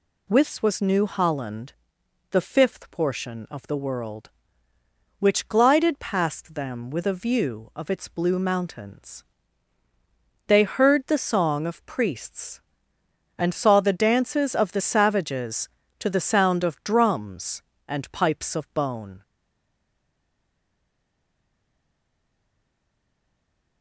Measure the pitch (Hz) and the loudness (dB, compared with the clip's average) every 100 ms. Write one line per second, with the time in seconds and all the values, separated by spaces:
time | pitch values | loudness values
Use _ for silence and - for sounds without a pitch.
0 | _ _ _ 226 294 - 214 - 190 196 | _ _ _ 2 2 0 -2 0 0 2
1 | 208 - 175 147 113 110 127 _ _ _ | 0 0 0 0 -6 -8 -12 _ _ _
2 | _ _ _ 185 - - 254 - - - | _ _ _ -2 2 4 4 2 -16 -4
3 | 151 - 123 117 110 143 - 147 139 127 | -4 -4 -10 -10 -10 -12 -6 -4 -4 -4
4 | 113 107 - _ _ _ _ _ _ _ | -6 -10 -16 _ _ _ _ _ _ _
5 | _ _ 202 - - 220 247 311 339 285 | _ _ 0 0 -2 4 6 6 2 -2
6 | - 190 165 - - 156 135 120 120 156 | -6 -2 -2 -4 -12 -10 -8 -8 -6 -2
7 | 190 185 233 247 151 110 113 - 160 190 | -2 -4 -2 0 -2 -4 -12 -12 -6 -6
8 | - - 175 185 190 185 175 - 101 - | -6 -2 0 0 0 -2 -4 -10 -14 -16
9 | - - _ _ _ _ _ _ _ _ | -20 -20 _ _ _ _ _ _ _ _
10 | _ _ _ _ - 208 208 - 269 285 | _ _ _ _ 4 4 4 4 4 4
11 | - 302 - 214 165 147 165 - - - | 2 -2 0 0 2 0 -4 -8 -12 -2
12 | 220 120 - - - - _ _ _ _ | -2 -2 -12 -16 -18 -18 _ _ _ _
13 | _ _ _ - 175 - 220 202 196 185 | _ _ _ -4 -4 2 4 6 4 2
14 | 214 247 247 294 285 - 185 202 - 220 | 2 2 0 -2 0 0 0 -2 0 2
15 | 208 202 165 131 120 110 - _ _ _ | 2 2 -2 -6 -6 -8 -10 _ _ _
16 | 208 180 - 208 185 180 175 - - 226 | -2 -2 2 2 4 2 -2 -4 -2 2
17 | 226 139 104 90 - - _ _ - 143 | 2 0 -6 -12 -12 -14 _ _ -8 -8
18 | - - 170 151 - 165 - - 139 117 | -8 0 0 0 -4 -6 -4 -4 -4 -6
19 | 101 92 _ _ _ _ _ _ _ _ | -12 -18 _ _ _ _ _ _ _ _
20 | _ _ _ _ _ _ _ _ _ _ | _ _ _ _ _ _ _ _ _ _
21 | _ _ _ _ _ _ _ _ _ _ | _ _ _ _ _ _ _ _ _ _
22 | _ _ _ _ _ _ _ _ _ _ | _ _ _ _ _ _ _ _ _ _
23 | _ _ _ _ _ _ _ _ | _ _ _ _ _ _ _ _